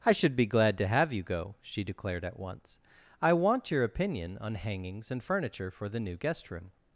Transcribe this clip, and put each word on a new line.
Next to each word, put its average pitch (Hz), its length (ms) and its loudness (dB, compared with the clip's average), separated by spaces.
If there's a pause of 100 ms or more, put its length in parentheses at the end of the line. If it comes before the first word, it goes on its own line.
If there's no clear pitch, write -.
"I 233 60 8
should 160 240 4
be 120 100 6
glad 107 340 6
to 101 80 2
have 139 260 2
you 101 80 -2
go," 90 400 -4
she - 220 -6
declared 90 420 -4
at 87 140 -8
once. - 400 -12 (420)
"I 165 120 6
want 202 360 2
your 143 140 2
opinion 107 560 -2
on 110 160 -6
hangings 95 560 -6
and 127 120 -6
furniture 135 460 -4
for 104 200 -8
the 113 100 -4
new 92 180 -4
guest - 320 -6
room." 87 220 -12 (240)